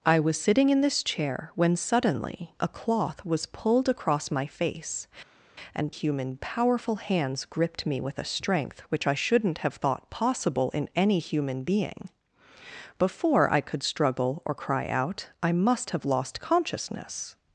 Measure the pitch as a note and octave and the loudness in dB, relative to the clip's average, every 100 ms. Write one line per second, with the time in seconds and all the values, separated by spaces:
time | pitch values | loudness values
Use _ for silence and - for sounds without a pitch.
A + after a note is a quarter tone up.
0 | - D#3+ D#3 D#3+ - G#3+ C#4 C#4 C#4+ - | 6 4 4 2 4 6 6 4 2 0
1 | - - C#3+ B2+ D#3 - E3+ F3 - A#3+ | -4 -2 -2 -4 -6 2 2 2 2 2
2 | A#3 B2+ - - E3+ _ - - - A3+ | 2 0 -4 -8 -12 _ -6 -4 -2 0
3 | D#3+ - E3+ D#3+ - - A3 A#3+ C4 B3 | -2 -4 -4 -2 -4 -4 2 4 2 0
4 | - D3 - C#3+ C#3+ - E3+ D#3+ - - | 0 0 0 -4 -4 -2 -4 -4 -10 -10
5 | - - - _ _ - - - C#3+ - | -12 -20 -20 _ _ -20 -10 -4 -4 -2
6 | D3+ C#3 C3 C3 - - A#3+ B3 - G#3+ | -2 -2 -4 -6 -8 0 2 2 0 -4
7 | - F#3 C3+ C3+ - D#3+ E3+ - D#3 C3 | 0 0 2 -2 -6 0 0 0 -4 -2
8 | C3+ - - - - F3+ B2+ - - D#3 | -4 -6 -6 -4 0 0 -2 -10 -6 -2
9 | C#3+ C#3 - A#3 G#3+ D3+ D3 - C#3+ B2+ | 0 0 2 2 2 0 -4 0 -2 -2
10 | _ - A#3 B3+ F3 C#3 C3 D3+ C3+ - | _ -2 0 0 0 0 0 0 -2 2
11 | G3+ F#3+ - D3+ C#3 C3 C3 G#3 E3+ - | 2 2 0 -2 -2 -4 0 0 0 -6
12 | - _ _ _ - - - - - _ | -16 _ _ _ -20 -20 -18 -18 -18 _
13 | F#3 - E4 B3 C#3+ D3+ - C#3+ - - | 0 2 4 6 6 4 0 -6 -6 0
14 | C#3+ B2+ B2+ D3+ - - - C3+ - B2+ | 0 2 -2 -2 -6 -6 -2 -2 0 -2
15 | C#3 G3 - _ E3+ E3+ G#3 B3 - D#3 | -2 -6 -14 _ 0 2 2 0 -2 -2
16 | C#3 C3 C3+ - - F4 E4+ - - - | 0 0 -2 -10 0 2 2 -6 -8 -10
17 | - - - - _ | -10 -12 -12 -14 _